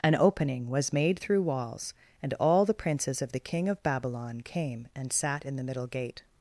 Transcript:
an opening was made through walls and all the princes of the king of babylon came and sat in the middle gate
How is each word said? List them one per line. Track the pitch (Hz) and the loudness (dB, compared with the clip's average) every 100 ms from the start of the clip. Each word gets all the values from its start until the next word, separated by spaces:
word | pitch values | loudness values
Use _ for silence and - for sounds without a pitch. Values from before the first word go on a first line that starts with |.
an | 160 | 4
opening | 156 180 - 143 127 120 | 6 4 4 -2 -2 -2
was | 135 139 | 0 2
made | 143 156 180 | 2 2 0
through | - 202 | 0 2
walls | 170 131 117 110 - - _ _ | 2 -2 -6 -8 -12 -14 _ _
and | 143 | -6
all | - 151 175 | 2 4 6
the | 202 | 4
princes | 214 170 147 - 131 | 2 0 0 -2 -2
of | 131 | -4
the | 127 | -4
king | - 170 185 | -4 -2 0
of | 202 | 0
babylon | 156 135 127 120 120 117 | 0 0 -2 -6 -8 -10
came | - 175 151 117 120 | -6 -4 -4 -6 -10
and | - 131 | -10 -4
sat | - 151 143 | -2 -2 -4
in | 139 135 | -4 -6
the | |
middle | 131 127 123 | -4 -6 -4
gate | 131 123 - _ _ | -4 -6 -8 _ _